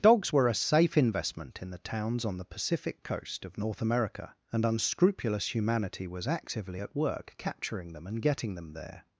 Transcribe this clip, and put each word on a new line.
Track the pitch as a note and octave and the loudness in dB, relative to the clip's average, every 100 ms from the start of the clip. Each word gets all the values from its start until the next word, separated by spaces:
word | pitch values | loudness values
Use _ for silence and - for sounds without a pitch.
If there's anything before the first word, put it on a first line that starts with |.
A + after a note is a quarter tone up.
Dogs | G#3 A#3 - | 8 6 4
were | C#3+ B2 | 4 4
a | |
safe | A2+ - D#3 E3+ D3+ | 2 4 6 6 6
investment | B2 G2 - - D2 - | 4 2 -4 -8 -10 -10
in | F#2 | -10
the | F2+ | -10
towns | - A2 G#2+ A#2+ | -6 -2 0 0
on | A2+ F#2 | -2 -4
the | F#2 | -6
Pacific | - - E3+ E3 - | -6 -2 -2 -4 -8
Coast | - G2 - - | -4 -6 -4 -10
of | F#2 - | -10 -4
North | G#2+ G#2 | -4 0
America, | A2+ A#2+ G#2+ - - - _ | 0 2 0 -4 -14 -16 _
and | A2+ | 0
unscrupulous | A2+ A2+ - - F#3+ G3 A#2 G#2 - | 2 2 -2 4 2 4 -2 -2 -2
humanity | A2+ G#2+ A#2 G2 - F2+ | 0 0 0 -2 -6 -8
was | F2+ G#2 | -6 -4
actively | E3+ - A#2 F#2+ F#2 | -4 -4 -8 -6 -8
at | G2+ C#3 | -6 -2
work | D3+ D#2 - - | -2 -2 -10 -8
capturing | - - - G#2 E2+ | -8 -6 -6 -6 -8
them | D#2+ F2 | -10 -6
and | A2+ | 0
getting | C#3+ C#3+ A2 F2+ | 0 0 -2 -6
them | D#2+ | -8
there. | D#2 D2 - _ | -10 -10 -12 _